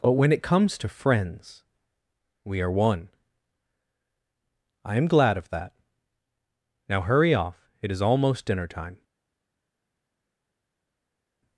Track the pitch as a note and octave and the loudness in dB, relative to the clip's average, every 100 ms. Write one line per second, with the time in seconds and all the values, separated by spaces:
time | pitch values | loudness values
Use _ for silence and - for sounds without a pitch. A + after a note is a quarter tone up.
0 | B2 C3 C#3+ D3+ - F3+ G3+ - G#2+ - | 2 4 4 2 2 2 2 -2 -10 -4
1 | C#3 A#2 F2+ D#2+ - - _ _ _ _ | 0 0 0 -10 -20 -20 _ _ _ _
2 | _ _ _ _ G2+ F#2+ F2+ F#2 A2+ F2+ | _ _ _ _ -8 -4 -2 2 0 0
3 | E2 _ _ _ _ _ _ _ _ _ | -8 _ _ _ _ _ _ _ _ _
4 | _ _ _ _ _ _ _ _ - G#2+ | _ _ _ _ _ _ _ _ -4 -2
5 | E3 D#3+ B2 F#2+ - E2 F2+ _ _ _ | 2 4 4 0 -6 -10 -10 _ _ _
6 | _ _ _ _ _ _ _ _ - G2 | _ _ _ _ _ _ _ _ -4 -4
7 | F2+ C3+ E3 B2+ E2+ - _ _ G#2 F#2+ | 0 2 2 2 -2 -8 _ _ -8 -2
8 | G2+ C3 C3+ B2+ - F#2 F2 - E2 F#2 | 2 2 2 -2 -4 -4 -4 -10 -14 -16
9 | _ _ _ _ _ _ _ _ _ _ | _ _ _ _ _ _ _ _ _ _
10 | _ _ _ _ _ _ _ _ _ _ | _ _ _ _ _ _ _ _ _ _
11 | _ _ _ _ _ | _ _ _ _ _